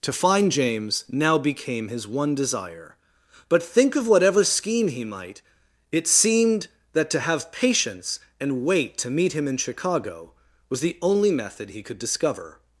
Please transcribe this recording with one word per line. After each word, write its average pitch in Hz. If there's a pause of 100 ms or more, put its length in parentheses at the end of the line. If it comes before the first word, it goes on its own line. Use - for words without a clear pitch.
To 135
find 190
James 113
now 156
became 131
his 113
one 143
desire, 92 (540)
but 170
think 254
of 254
whatever 196
scheme 220
he 127
might, 98 (480)
it 165
seemed 226 (260)
that 156
to 151
have 151
patience 120 (200)
and 135
wait 170
to 123
meet 170
him 151
in 135
Chicago 107 (380)
was 131
the 170
only 202
method 107
he 101
could 113
discover. 104 (220)